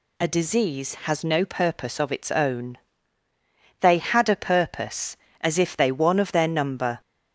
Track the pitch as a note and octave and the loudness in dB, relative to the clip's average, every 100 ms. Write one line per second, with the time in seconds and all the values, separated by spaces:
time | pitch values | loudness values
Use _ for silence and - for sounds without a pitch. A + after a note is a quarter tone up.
0 | _ _ E3+ E3+ D#3+ A#3 G3+ C3+ C3+ - | _ _ -2 0 0 0 0 -2 -8 -8
1 | - D3+ D#3+ D#3+ F#3+ - F3 - B2 - | -4 -2 0 0 0 0 -2 0 -8 -4
2 | C#3 C3+ - D#3 C#3+ B2 B2 B2 _ _ | -4 -4 -2 0 0 -2 -8 -12 _ _
3 | _ _ _ _ _ _ _ _ F3+ F3 | _ _ _ _ _ _ _ _ 4 4
4 | - A#3 A3+ G3+ - F3+ D#3+ - A2 - | 2 2 2 0 2 0 0 -4 -8 -6
5 | - - _ _ E3 D#3+ F3+ - C3+ C3 | -8 -12 _ _ -2 0 0 2 0 4
6 | D#3+ F#3+ G3+ F3 D#3+ D#3+ C#3 C3 B2 A#2 | 2 2 2 0 2 0 -2 -2 -4 -4
7 | _ _ _ | _ _ _